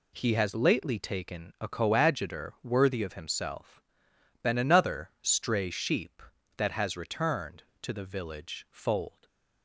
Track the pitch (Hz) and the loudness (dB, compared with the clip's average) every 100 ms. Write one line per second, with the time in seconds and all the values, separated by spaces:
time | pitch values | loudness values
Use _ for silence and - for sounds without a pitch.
0 | _ - 120 110 107 107 143 233 - 113 | _ -2 0 2 0 4 4 4 0 -4
1 | - 98 87 87 85 - 107 - 110 110 | -4 -6 -6 -10 -12 -10 -8 0 4 6
2 | 151 139 90 82 80 - 120 123 135 120 | 4 2 -6 -6 -10 -12 0 4 4 4
3 | 98 - 80 - 80 71 - - _ _ | -4 -6 -6 -4 -4 -6 -12 -20 _ _
4 | _ _ _ _ 120 120 131 175 113 71 | _ _ _ _ 0 0 4 4 4 -6
5 | 78 _ - - - 107 92 - - 135 | -10 _ 0 0 2 0 0 -4 -2 -2
6 | 78 - - _ _ - 104 107 101 90 | -2 -16 -20 _ _ -2 -2 0 -2 -4
7 | 82 - 160 120 78 87 _ _ - 104 | -8 -4 -2 -2 -6 -14 _ _ -8 -6
8 | 95 98 85 76 76 - - - - 104 | -6 -6 -6 -8 -10 -14 -14 -4 0 0
9 | 85 _ _ _ _ _ | -2 _ _ _ _ _